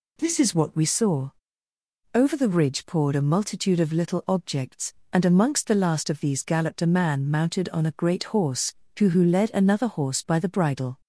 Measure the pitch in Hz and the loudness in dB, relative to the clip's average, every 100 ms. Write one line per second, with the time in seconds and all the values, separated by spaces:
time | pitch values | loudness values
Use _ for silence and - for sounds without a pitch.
0 | _ _ 330 330 247 170 147 160 156 - | _ _ -4 0 0 2 -2 0 -2 0
1 | 220 147 135 _ _ _ _ _ _ _ | 0 0 -4 _ _ _ _ _ _ _
2 | _ 226 277 302 247 175 143 135 - 165 | _ 0 2 2 0 2 0 -2 -4 -2
3 | 143 143 143 170 214 185 196 175 156 160 | 0 0 0 0 -2 -4 0 0 0 0
4 | 170 180 - 190 - 139 127 _ - - | -2 -4 -2 -4 -2 -6 -6 _ -12 -12
5 | _ 185 180 180 240 294 - 208 180 156 | _ 2 4 4 4 0 0 0 0 -2
6 | - 151 147 135 - 160 160 - 170 180 | -4 -4 -2 -4 -2 -2 -2 -2 0 2
7 | 170 139 139 151 165 - 175 165 160 - | 0 0 -2 0 0 -2 -4 -2 -4 -2
8 | 170 185 - 220 156 127 - - - - | -2 -2 -2 -2 0 -2 -8 -10 -20 0
9 | 202 175 175 180 220 - 196 202 233 - | 2 4 4 2 0 2 2 2 -2 -2
10 | 135 135 - 165 185 196 160 135 127 131 | -4 -4 -2 -2 0 0 0 0 -6 -6